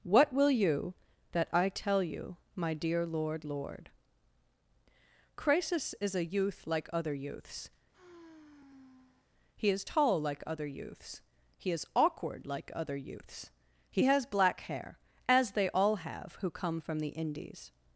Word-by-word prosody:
"What 245 +10 +7
will 280 +2 +6
you, 180 - +2 0.4
that 170 -1 +1
I 180 +3 +5
tell 195 0 +1
you, 175 +1 -6 0.2
my 165 -3 -1
dear 165 +2 0
lord 155 -1 -3
lord? 145 -1 -7 1.4
Croesus 320 +1 +2
is 200 -1 -1
a 175 -2 +1
youth 195 +2 -1
like 160 -1 -2
other 165 -3 -1
youths; 140 0 -8 1.9
he 210 - +2
is 195 0 0
tall, 285 - +3
like 145 -1 -3
other 155 -2 -4
youths; 140 -1 -10 0.4
he 185 - -3
is 165 -3 -2
awkward, - - +2
like 140 0 -6
other 155 -4 -4
youths; 140 - -10 0.4
he - - +3
has 275 -1 +5
black 195 -7 +3
hair, - - -8 0.3
as 255 -4 +6
they 200 -2 +2
all 205 +3 +4
have 160 -4 -9
who 185 -3 -1
come 165 0 -3
from 160 -1 -4
the 150 -1 -2
Indies. 155 - -7
170 Hz, 145 wpm, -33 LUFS, 155-200 Hz, 1.9 s, What